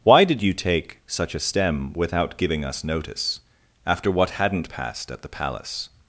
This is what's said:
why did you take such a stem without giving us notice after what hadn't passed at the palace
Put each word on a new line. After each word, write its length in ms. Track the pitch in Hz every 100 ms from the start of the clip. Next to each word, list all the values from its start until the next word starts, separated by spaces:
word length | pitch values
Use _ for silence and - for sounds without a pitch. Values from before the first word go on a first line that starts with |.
why 200 | 107 143
did 180 | 190 135
you 120 | 98
take 480 | 87 92 85 - -
such 300 | - - 85
a 40 | 76
stem 540 | - 98 95 73 67
without 440 | 80 85 87 80 -
giving 280 | 90 78
us 180 | 71 -
notice 580 | 78 80 78 - - - _ _ _ _
after 240 | 82 90 101
what 220 | 90 92
hadn't 400 | - 101 95 -
passed 400 | - 62 - -
at 100 | 65
the 60 | -
palace 640 | - 69 58 - - - _